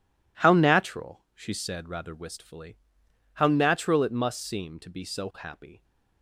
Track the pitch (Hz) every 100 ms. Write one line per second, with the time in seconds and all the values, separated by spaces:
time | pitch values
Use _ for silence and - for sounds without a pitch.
0 | _ _ _ - 160 180 151 165 - -
1 | - - _ _ - 104 - 87 82 85
2 | 80 80 82 - - 82 80 - _ _
3 | _ _ _ - 151 147 147 160 - 156
4 | 127 120 123 - - 107 85 80 90 90
5 | 90 - 98 - 82 73 71 - _ _
6 | _ _